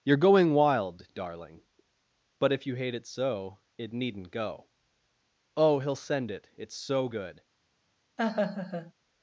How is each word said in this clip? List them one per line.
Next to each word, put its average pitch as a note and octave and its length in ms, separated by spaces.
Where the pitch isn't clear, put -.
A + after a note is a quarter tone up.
'You're C#3+ 140
going F3 380
wild, A#2 580
darling; E2+ 480
but C#3 120
if C3+ 140
you C3+ 80
hate B2 220
it A2+ 100
so G2+ 540
it A2+ 160
needn't A2+ 380
go.' G#2 380
'Oh, D#3 240
he'll C#3 160
send C3 340
it F#2+ 260
it's A2 200
so C3+ 320
good! G2 340